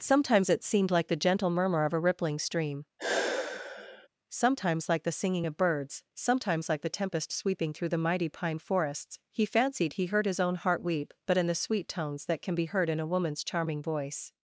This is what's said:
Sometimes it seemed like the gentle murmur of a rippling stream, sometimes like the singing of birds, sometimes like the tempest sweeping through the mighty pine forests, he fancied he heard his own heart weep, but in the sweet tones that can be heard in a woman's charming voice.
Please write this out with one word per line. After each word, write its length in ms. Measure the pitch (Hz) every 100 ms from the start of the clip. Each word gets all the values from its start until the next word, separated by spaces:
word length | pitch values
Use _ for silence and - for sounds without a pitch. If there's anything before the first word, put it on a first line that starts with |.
Sometimes 460 | - 277 285 214 190
it 140 | 175
seemed 260 | - 208 190
like 200 | 175 170
the 160 | 156
gentle 260 | 180 190 185
murmur 340 | 175 185 165
of 80 | 151
a 60 | 165
rippling 400 | 175 175 165 151
stream, 460 | - 170 151 143 - _ - - - - - - - - - - - _ _
sometimes 600 | - 247 269 190 160 -
like 140 | 165
the 80 | -
singing 340 | - 190 185
of 140 | 165 151
birds, 440 | 180 151 139 - _
sometimes 560 | - - 254 - 165 160
like 100 | 151
the 160 | 165 -
tempest 380 | 196 160 -
sweeping 400 | - 196 190 156
through 160 | 151 170
the 80 | 165
mighty 320 | 165 180 165
pine 280 | - 175 160
forests, 640 | - 190 151 147 - - _
he 140 | -
fancied 500 | 214 226 269 - 160
he 120 | - 180
heard 180 | 208
his 160 | 202 185
own 160 | 180 180
heart 260 | 190 175
weep, 300 | 175 160 143 - -
but 100 | 185
in 100 | 170
the 160 | 170
sweet 240 | - 220 -
tones 380 | - 151 143 -
that 160 | 165
can 140 | - 170
be 80 |
heard 240 | 165 196 165
in 100 | 156
a 80 | 156
woman's 380 | 185 165 151
charming 380 | - 175 160 147
voice. 500 | 151 156 139 - - _ _